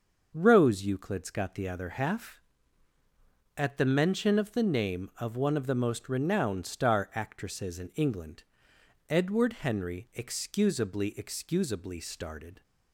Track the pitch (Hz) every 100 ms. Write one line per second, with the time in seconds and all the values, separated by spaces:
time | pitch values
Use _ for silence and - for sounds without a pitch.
0 | _ _ _ 156 196 226 139 98 101 95
1 | - 95 - - 95 - 92 90 90 107
2 | 139 226 - - _ _ _ _ _ _
3 | _ _ _ _ _ - 143 - 131 139
4 | 165 185 214 208 208 247 220 131 101 90
5 | 95 - 117 120 139 151 131 123 120 117
6 | - 127 151 208 120 95 87 - 127 107
7 | 95 113 104 - 98 - 95 85 90 -
8 | 151 98 80 85 _ _ _ _ _ _
9 | _ 160 185 214 240 233 147 107 87 90
10 | - - - - - - 208 131 104 101
11 | 101 - - - - 175 170 98 92 87
12 | - - 82 78 85 92 _ _ _